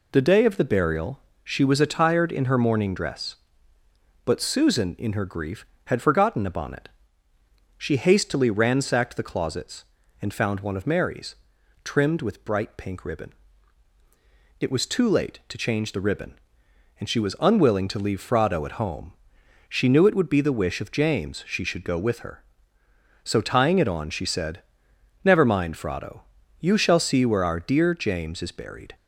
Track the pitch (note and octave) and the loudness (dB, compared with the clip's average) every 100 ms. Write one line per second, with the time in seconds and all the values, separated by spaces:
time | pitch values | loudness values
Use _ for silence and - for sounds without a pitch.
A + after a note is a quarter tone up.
0 | _ C#3 C3 G3+ A#3+ - D3 G2+ E2 D#2+ | _ 2 6 4 4 0 0 2 2 -2
1 | F2 C#3 _ _ - - C3+ C#3 D3 - | -6 -10 _ _ -10 0 2 4 2 2
2 | E3 E3+ E3+ C#3+ B2+ B2+ A#2 A2 G2+ F#2 | 2 2 0 -2 0 2 2 2 0 -2
3 | D#2+ - - - _ _ _ _ _ _ | -6 -6 -12 -12 _ _ _ _ _ _
4 | _ _ - A#2+ - B3 D#4 E3 F#2 - | _ _ -2 0 0 2 2 2 -2 -4
5 | A2+ G2+ F#2+ E2+ D#2 - - _ - B2 | -4 -4 -4 -6 -8 -10 -16 _ -4 0
6 | D3+ D3 G#3+ E3 F#2+ F2 C2+ C2 - _ | 2 4 2 0 -4 -4 -8 -12 -18 _
7 | _ _ _ _ _ _ _ _ - C#3+ | _ _ _ _ _ _ _ _ -2 0
8 | F3+ G3+ - C#3+ B2+ G2+ A2+ C3+ C3+ B2 | 4 2 2 0 2 4 2 2 0 -2
9 | B2 - A2 G2 D#2+ F2+ - - _ _ | -2 -6 -6 -4 -4 -6 -12 -18 _ _
10 | _ _ G2+ - G#2 G2 G2+ F#2+ C3+ E3+ | _ _ -8 -2 -2 -2 -4 -4 -2 -2
11 | A#2+ - - - _ _ _ _ - D3 | -2 -6 -14 -18 _ _ _ _ -2 0
12 | C#3+ D#3+ A2+ - - G#2 A#2 - F#2+ F#2 | 2 0 -4 -8 -4 -4 -4 -10 -10 -10
13 | - D#2+ - - _ _ _ _ _ _ | -10 -10 -12 -18 _ _ _ _ _ _
14 | _ _ _ _ _ _ C#3 B2+ - - | _ _ _ _ _ _ -4 -2 -2 0
15 | A#3+ C#3+ C#2+ - _ - - A2 G#2+ G2+ | 2 2 0 -10 _ -8 -4 -2 -2 -2
16 | G2+ F2+ - - _ _ _ _ _ _ | -2 -2 -6 -16 _ _ _ _ _ _
17 | A2+ B2 G2+ - D#3+ A3+ C#3 G2 F#2+ G#2+ | -4 -2 -2 2 2 6 4 2 -2 -4
18 | G2+ G2 - A#2 G#2+ F2 D2 - G#2 C2 | -4 -4 0 2 2 0 -6 -6 -6 -6
19 | E2 _ _ _ _ _ _ - B2+ C#3 | -14 _ _ _ _ _ _ 0 4 6
20 | G3+ G3+ E3 C#3+ D3 A#2+ F2+ - G#2+ - | 6 4 2 2 2 0 0 -2 -6 -2
21 | D3+ C3 D2 - - - F#2 - F2 E2+ | 0 -2 -4 -12 -10 -8 -6 -6 -4 -2
22 | A2 A2+ F#2+ - _ _ _ _ _ _ | -2 -4 -10 -16 _ _ _ _ _ _
23 | _ _ - A#2 - B2+ C#3 F#3+ A#2+ E2 | _ _ -2 -2 2 2 4 2 2 -2
24 | D2+ - F#2 - D#2+ E2 _ _ _ _ | -6 -6 -6 -4 -6 -10 _ _ _ _
25 | _ _ F#3+ F3 B2+ G2 E2+ D#2 D#2+ C#2 | _ _ 2 4 4 2 -2 -6 -8 -8
26 | - - _ _ _ _ D#3+ G#3 - E3+ | -10 -18 _ _ _ _ 0 2 4 2
27 | - C3 B2 G2+ F2 E2 - C#3 E3+ E3+ | 4 2 2 2 0 -2 0 0 0 0
28 | G#2+ F2+ D#2+ E2+ F2 - G#1 G#1+ G1+ - | -2 -2 -4 -8 -10 -10 -14 -16 -18 -20